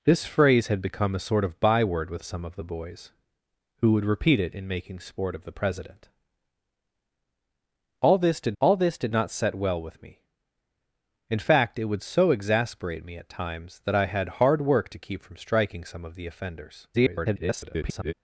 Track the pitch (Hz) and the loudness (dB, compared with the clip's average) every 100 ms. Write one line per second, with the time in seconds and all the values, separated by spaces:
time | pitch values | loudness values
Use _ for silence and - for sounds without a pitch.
0 | - - - - 143 123 - 101 95 - | 4 2 0 4 6 6 4 -2 -2 -2
1 | 101 95 - 107 95 - 107 113 107 85 | -2 -2 0 0 0 2 4 4 2 0
2 | 80 104 - 87 85 - 82 82 85 92 | -4 -8 -8 -10 -8 -10 -8 -8 -10 -14
3 | - _ _ _ _ _ _ _ 117 110 | -20 _ _ _ _ _ _ _ 4 4
4 | 101 104 165 127 87 - 95 90 - 92 | 2 0 2 2 0 -6 -6 -6 -6 -14
5 | - - 95 85 - - 101 90 87 - | -12 -6 -6 -6 -12 -4 -4 -4 -12 -18
6 | _ _ _ _ _ _ _ _ _ _ | _ _ _ _ _ _ _ _ _ _
7 | _ _ _ _ _ _ _ _ _ _ | _ _ _ _ _ _ _ _ _ _
8 | 135 190 170 160 120 101 147 190 175 - | 4 4 4 0 -4 2 2 4 0 -2
9 | 117 113 98 - 107 95 98 87 80 - | -2 0 -2 -2 -2 0 -2 -2 -6 -14
10 | 80 - _ _ _ _ _ _ _ _ | -20 -20 _ _ _ _ _ _ _ _
11 | _ _ _ 110 - 147 117 - 110 104 | _ _ _ -4 4 4 4 -2 -4 -4
12 | - - 185 120 101 107 120 - 90 82 | -2 2 4 2 2 0 0 -6 -8 -8
13 | 82 85 - - 87 82 82 - - 101 | -10 -16 -14 -8 -6 -6 -12 -10 -2 0
14 | 95 101 90 - 127 151 143 127 - - | 0 -2 -4 2 2 4 2 0 0 -16
15 | - 98 - 85 - 110 104 87 87 90 | -10 -10 -10 -20 0 0 0 -4 -12 -12
16 | 85 87 85 - 92 80 76 - - 120 | -14 -12 -12 -10 -10 -10 -16 -20 -4 0
17 | 127 - 117 98 - - - - 76 - | 2 2 -2 -2 -2 -4 -6 -6 -6 -6
18 | - - | -8 -8